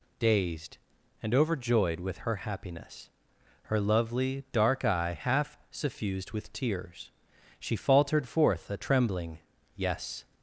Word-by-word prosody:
Dazed, 90 -9 +1 0.4
and 110 +1 -3
overjoyed 120 - +3
with 95 +1 -5
her 115 -2 -2
happiness, 95 -4 -8 0.5
her 110 - 0
lovely 120 +6 +1
dark 120 +3 +3
eye 85 -3 +1
half 145 +4 0
suffused 100 -9 -4
with 105 -1 -6
tears, 100 -6 -4 0.5
she - - -2
faltered 140 +1 +4
forth 125 - +2
a 100 - -3
trembling 95 - 0 0.4
yes. - - -3
110 Hz, 115 wpm, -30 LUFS, 95-130 Hz, 0.5 s, faltered